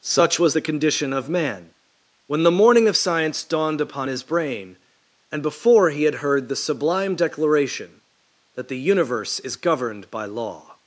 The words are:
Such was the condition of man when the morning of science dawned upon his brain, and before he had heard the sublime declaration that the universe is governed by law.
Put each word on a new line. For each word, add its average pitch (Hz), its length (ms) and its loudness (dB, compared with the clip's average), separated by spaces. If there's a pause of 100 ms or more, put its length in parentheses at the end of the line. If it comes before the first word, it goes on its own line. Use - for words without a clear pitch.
Such - 360 2
was 165 160 4
the 156 80 0
condition 147 520 -2
of 131 160 -6
man 120 420 -4 (560)
when 151 160 -2
the 170 80 6
morning 226 360 6
of 202 80 0
science 160 480 -2
dawned 156 380 -2
upon 143 280 -4
his 127 140 -4
brain, 123 560 -4 (540)
and 151 100 -6
before 185 480 4
he 147 140 -2
had 147 120 2
heard 139 320 0
the 131 80 -4
sublime 170 600 -2
declaration 151 840 -2 (520)
that 123 140 -10
the 127 100 -6
universe 131 640 0
is 127 160 -10
governed 120 540 -4
by 110 160 -8
law. 104 500 -10 (120)